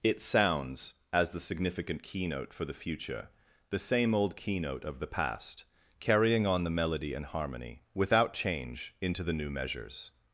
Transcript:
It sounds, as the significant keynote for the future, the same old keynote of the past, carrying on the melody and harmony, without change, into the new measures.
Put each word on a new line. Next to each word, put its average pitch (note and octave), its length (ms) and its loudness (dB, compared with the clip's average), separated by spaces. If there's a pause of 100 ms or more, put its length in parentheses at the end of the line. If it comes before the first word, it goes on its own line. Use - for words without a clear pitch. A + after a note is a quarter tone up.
It A2 160 4
sounds, D2+ 760 2 (180)
as F2 160 4
the F2 100 -4
significant F2 600 -2
keynote E2 520 -6
for - 120 -6
the C#2 80 -8
future, D2 560 -6 (400)
the G2+ 80 -2
same A#2+ 380 2
old G2+ 200 2
keynote D#2+ 480 -4
of C#2+ 160 -8
the D#2 60 -4
past, - 580 -4 (360)
carrying A2 480 4
on F#2 160 4
the E2+ 80 0
melody D#2+ 420 0
and D2 140 -6
harmony, B1 560 -6 (100)
without A2+ 400 4
change, C2+ 680 -4
into F2+ 220 0
the E2 100 0
new D2+ 160 -2
measures. C2 600 -6 (220)